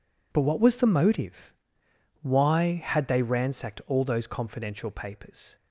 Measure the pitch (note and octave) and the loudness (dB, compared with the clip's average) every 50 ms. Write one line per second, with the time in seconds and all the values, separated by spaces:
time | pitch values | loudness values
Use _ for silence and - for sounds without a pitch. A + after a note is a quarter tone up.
0 | _ _ _ _ _ _ _ D#3 C3+ C#3 D#3 F#3+ A3 B3 A#3 - B3+ A3+ F#3 C#3+ | _ _ _ _ _ _ _ 0 0 2 2 4 4 4 4 4 2 2 4 4
1 | D#3 G#3 A3 - A2+ F2+ - - - - _ _ _ _ _ _ _ _ _ _ | 4 4 2 2 -4 -8 -10 -18 -20 -20 _ _ _ _ _ _ _ _ _ _
2 | _ _ _ _ - C3 B2+ C3+ C#3+ D3 D#3+ E3 E3+ F3 F3 E3+ - - - D#3 | _ _ _ _ -4 2 2 4 4 4 2 2 2 0 -2 -4 -6 -2 -2 -2
3 | C#3 - C3 B2+ B2 A2+ B2 A#2+ B2+ C3+ C3+ - - A2 - - - - C3+ C3 | 0 2 0 0 2 0 0 0 0 -2 -4 -4 -8 -8 -10 -14 -6 -2 0 0
4 | C3+ C3+ A#2+ A#2 A#2 - - - A#2+ G#2+ - A#2 A2 G#2+ G2+ - - G#2+ - - | 0 0 -2 -2 -2 -4 -6 -6 -6 -6 -6 -8 -8 -8 -8 -6 -8 -8 -8 -8
5 | - G2+ G2 _ - - - - - - - _ _ _ | -10 -10 -12 _ -18 -18 -16 -16 -16 -16 -18 _ _ _